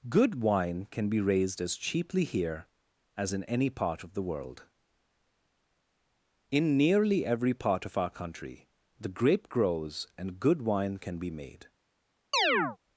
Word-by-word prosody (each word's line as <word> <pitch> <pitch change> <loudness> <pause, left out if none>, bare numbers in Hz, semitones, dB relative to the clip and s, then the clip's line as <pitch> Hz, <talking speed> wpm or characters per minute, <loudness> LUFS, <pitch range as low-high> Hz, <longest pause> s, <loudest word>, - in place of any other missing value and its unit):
Good 205 - +4
wine 95 -3 +1
can 105 -3 -2
be 110 0 +1
raised 95 -2 +1
as 90 0 -1
cheaply 175 +3 -1
here 80 - -3 0.5
as 100 -1 -2
in 95 0 -3
any 125 +5 0
part 80 -8 -4
of 90 - -18
the 100 - -2
world. 65 -8 -8 1.8
In 145 +1 +3
nearly 195 +7 +5
every 120 +2 +1
part - - -1
of - - -4
our - - 0
country 80 -7 -12 0.3
the - - -6
grape - - +2
grows 80 -3 -1
and 95 0 -8
good 150 - +3
wine 100 -3 0
can 90 -3 -8
be 90 0 -5
made. 75 -6 -13
100 Hz, 145 wpm, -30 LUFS, 90-125 Hz, 1.8 s, nearly